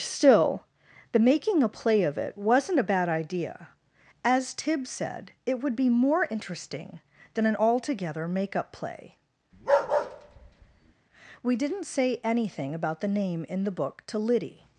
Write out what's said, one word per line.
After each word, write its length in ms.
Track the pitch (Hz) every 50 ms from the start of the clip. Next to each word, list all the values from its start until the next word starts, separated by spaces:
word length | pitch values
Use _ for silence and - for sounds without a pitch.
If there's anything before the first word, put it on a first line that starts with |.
| -
Still, 600 | - - - - 277 240 175 156 - - 190 _ _ _ _ _ _ - - - _
the 80 | - 226
making 420 | 226 247 294 311 - 440 403 320
a 80 | 254 208
play 340 | - - - 226 220 214 180
of 140 | 151 143
it 200 | - 101 - -
wasn't 420 | 202 202 214 240 277 277 - 370 294
a 40 | 202
bad 260 | 170 202 185 180 170
idea. 600 | 160 160 165 156 180 175 160 - - - 165 - _ _ _ _ _ _ _ _ _ _ -
As 300 | 233 254 262 254 - -
Tib 340 | - - 294 320 - 254
said, 440 | - - - 175 - - - - - - _ _
it 160 | - 262 233
would 140 | 254 294 226
be 140 | 240 262 254
more 380 | 240 240 254 277 302 349 370 -
interesting 720 | 220 214 - - 175 - - - - 139 - - - 160 _ _ _ _ - _ _
than 120 | 226 220
an 100 | 220 214 -
altogether 680 | 214 226 233 254 247 - 277 190 185 160 151 156 160
make 300 | 170 180 190 196 196 -
up 160 | 185 - _
play. 440 | - - - - - - - - _ _ _ _ _ _ _ _ _ - - - 571 554 - 440 - 587 - - - - - - - - - - _ _ - _ _ _ _ _ _ _ _ _ _ - - - - - -
We 120 | 240 247
didn't 300 | 220 285 285 370 403 330
say 340 | - - 285 262 254 240 - -
anything 500 | 226 226 240 226 190 - - 139 135 156
about 280 | 165 170 156 160 -
the 60 | -
name 380 | 202 202 208 202 185 170 165 165 -
in 160 | 185 190 196
the 60 | 208
book 320 | 185 170 143 - - - _
to 120 | - - 214
Liddy. 480 | 214 226 247 226 175 123 - - _ _ _